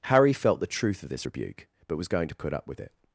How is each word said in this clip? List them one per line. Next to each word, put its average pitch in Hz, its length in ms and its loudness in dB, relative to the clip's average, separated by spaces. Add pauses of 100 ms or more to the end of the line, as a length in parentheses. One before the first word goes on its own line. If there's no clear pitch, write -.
Harry 135 300 6
felt 110 260 2
the 90 80 -2
truth - 360 -2
of 69 60 -12
this 65 200 -6
rebuke, - 440 -8 (200)
but 80 80 -2
was 85 120 -6
going 85 200 0
to - 80 -10
put 73 180 -4
up - 140 -6
with - 120 -12
it. - 120 -14 (220)